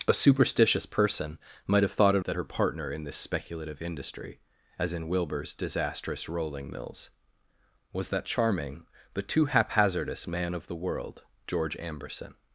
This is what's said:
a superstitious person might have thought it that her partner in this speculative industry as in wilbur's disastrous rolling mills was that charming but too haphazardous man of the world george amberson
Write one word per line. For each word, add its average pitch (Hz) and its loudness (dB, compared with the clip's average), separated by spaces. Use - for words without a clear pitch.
a - 4
superstitious 131 6
person 82 0
might 101 4
have 98 0
thought 98 4
it 95 0
that 87 -4
her 87 -4
partner 76 -2
in 78 -6
this 73 -6
speculative 80 -4
industry - -8
as 87 -2
in 82 -4
wilbur's 76 -2
disastrous 80 -4
rolling 76 -4
mills - -8
was 95 -4
that 95 -2
charming 85 0
but 98 -2
too 156 4
haphazardous 101 2
man 87 -2
of 85 -6
the 87 -4
world 82 -4
george 80 0
amberson 76 -6